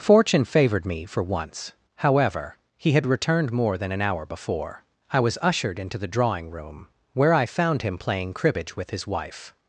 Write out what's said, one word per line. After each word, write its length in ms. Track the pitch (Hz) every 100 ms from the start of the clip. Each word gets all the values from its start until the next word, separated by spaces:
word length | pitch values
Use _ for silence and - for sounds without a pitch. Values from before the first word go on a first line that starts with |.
Fortune 440 | - 214 220 160
favored 380 | 113 160 131 101
me 220 | 95 82
for 160 | 78 -
once, 520 | 90 92 76 - - _ _ -
however; 600 | 147 139 120 82 71 - _
he 180 | _ 170
had 120 | 143
returned 460 | 127 127 - 165 143
more 260 | 120 113 92
than 140 | 98
an 100 | 95
hour 240 | 101 87
before. 580 | 78 82 - 85 - - _ _ _
I 80 | 139
was 200 | 117 -
ushered 360 | 175 170 107 90
into 200 | 95 104
the 100 | 95
drawing 420 | 113 120 92 82
room, 380 | 82 76 76 - _ _
where 220 | 127 147
I 120 | 160 120
found 360 | - 170 147
him 160 | 101 92
playing 340 | - 95 92
cribbage 460 | 95 160 87 82 -
with 140 | 92
his 140 | 95 -
wife. 480 | 87 78 - - _